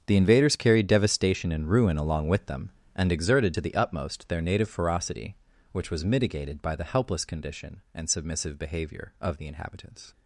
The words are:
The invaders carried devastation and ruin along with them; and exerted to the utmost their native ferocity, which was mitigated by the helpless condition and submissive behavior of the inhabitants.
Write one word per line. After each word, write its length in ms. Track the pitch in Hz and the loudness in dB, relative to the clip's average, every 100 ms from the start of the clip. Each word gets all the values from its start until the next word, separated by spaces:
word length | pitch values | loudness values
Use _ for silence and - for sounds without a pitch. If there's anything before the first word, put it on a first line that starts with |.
| - | 4
The 100 | 101 | 4
invaders 380 | 92 120 147 | 8 6 6
carried 320 | - 123 113 98 | 4 4 4 4
devastation 640 | 107 104 - 95 92 90 | 4 4 2 2 0 -2
and 180 | 78 78 | -2 2
ruin 280 | 113 110 76 | 4 4 2
along 300 | 76 78 76 | 0 0 2
with 200 | 98 - | 0 -2
them; 240 | 67 - _ _ | -10 -10 _ _
and 160 | - 92 | 0 0
exerted 440 | 80 85 135 101 | 2 2 4 2
to 80 | 80 | -2
the 140 | 78 | -2
utmost 540 | - 117 82 69 - - | 0 -2 -2 -8 -10 -6
their 120 | 85 | -2
native 280 | 85 101 110 | 0 0 0
ferocity, 680 | - 85 85 - - - - _ _ _ | 0 0 0 -4 -8 -10 -14 _ _ _
which 200 | 92 - | -8 -4
was 140 | 80 | -4
mitigated 580 | 90 131 - 73 71 73 | 0 0 0 -2 -8 -6
by 120 | 80 | -4
the 100 | 78 | -4
helpless 400 | 82 131 123 85 | -2 -2 0 -4
condition 560 | - 82 73 - - - _ | -4 -8 -8 -12 -16 -18 _
and 160 | - 78 | -10 -4
submissive 480 | - 80 80 80 73 | -4 -4 -6 -8 -8
behavior 560 | 76 82 78 - - _ | -6 -6 -6 -10 -16 _
of 160 | 92 73 | -6 -6
the 100 | 73 | -10
inhabitants. 680 | 76 - - - 120 - _ | -12 -14 -14 -20 -20 -20 _